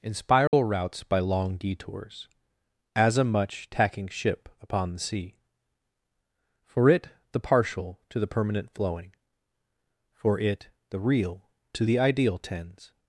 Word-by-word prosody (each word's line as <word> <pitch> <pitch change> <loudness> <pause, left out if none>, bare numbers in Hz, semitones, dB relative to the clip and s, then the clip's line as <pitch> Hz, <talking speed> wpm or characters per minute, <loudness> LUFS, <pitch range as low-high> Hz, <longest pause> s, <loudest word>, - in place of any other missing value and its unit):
In 110 -1 -7
spiral 135 +6 +5
routes 95 -5 -3
by 95 - +1
long 95 0 -1
detours, 95 0 -9 0.7
(As 110 +3 +5
a - - +6
much 105 -5 -1
tacking 100 -1 0
ship 95 - -3
upon 95 -3 -3
the 90 - -11
sea,) 95 +2 -5 1.3
For 125 +3 +4
it 175 +3 +5 0.2
the - - -1
partial 90 0 +1
to 120 - -3
the 105 - -1
permanent 105 -2 -2
flowing, 90 -2 -5 1.0
For 105 -3 0
it 105 0 -2 0.2
the 95 - -6
real 105 -5 0 0.2
to 115 - -1
the 115 +2 +3
ideal 130 -6 +3
tends. 90 0 -11
100 Hz, 140 wpm, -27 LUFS, 95-115 Hz, 1.3 s, a